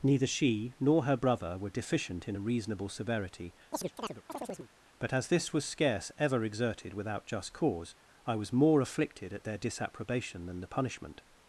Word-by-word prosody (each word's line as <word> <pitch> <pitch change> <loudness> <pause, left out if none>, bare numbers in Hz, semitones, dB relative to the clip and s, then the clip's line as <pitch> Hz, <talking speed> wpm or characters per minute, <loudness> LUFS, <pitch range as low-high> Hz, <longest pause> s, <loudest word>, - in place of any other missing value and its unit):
Neither 135 -1 +6
she 120 -3 +2
nor 150 +4 +6
her 140 -1 +5
brother 115 -9 +1
were 100 +1 -5
deficient 100 - -2
in 105 - -3
a 100 - -4
reasonable 110 -3 -2
severity, 95 -6 -4 1.4
but - - -3
as 130 -1 +1
this 170 -2 +3
was 155 -3 +2
scarce 145 -1 +1
ever 135 -6 +3
exerted 110 -4 -2
without 105 -1 -5
just - - -5
cause, 85 0 -1 0.3
I 120 - +1
was 105 0 -4
more 145 +3 +8
afflicted 125 -8 -2
at 100 - -9
their 110 -1 -4
disapprobation 105 -5 -4
than 90 0 -8
the 90 - -9
punishment. 130 +4 -4
115 Hz, 160 wpm, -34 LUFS, 100-135 Hz, 1.4 s, more